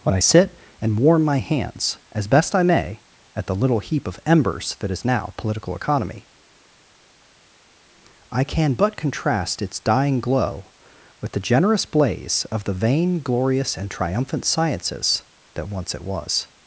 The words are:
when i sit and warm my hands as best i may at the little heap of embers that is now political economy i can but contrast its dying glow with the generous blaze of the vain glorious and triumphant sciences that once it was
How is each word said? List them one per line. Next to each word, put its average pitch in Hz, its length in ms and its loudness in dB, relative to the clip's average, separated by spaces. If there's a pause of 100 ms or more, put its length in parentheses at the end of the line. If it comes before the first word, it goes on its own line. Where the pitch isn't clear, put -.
when - 120 2
i 95 40 2
sit 175 400 6 (240)
and 107 180 0
warm 160 260 6
my 147 140 2
hands - 600 -4 (140)
as 101 140 -4
best 139 280 4
i 185 80 4
may 113 380 0 (340)
at 95 120 -6
the 95 80 -2
little 117 240 2
heap - 280 -4
of 92 180 -8
embers 147 540 2
that 95 120 -4
is 92 120 -4
now 123 340 -2
political 107 380 -4
economy 123 520 -4 (2000)
i 131 140 0
can 151 300 0
but 190 220 0
contrast 123 680 -2
its - 160 -8
dying 131 420 2
glow 120 500 -2 (500)
with - 120 -6
the 104 80 -2
generous 180 440 4
blaze 110 680 0
of - 140 -4
the 98 80 -2
vain 147 480 2
glorious 131 560 0
and 98 120 -6
triumphant 95 560 -4
sciences - 800 -2 (320)
that 80 140 -6
once 95 260 -6
it - 80 -10
was 92 460 -6 (180)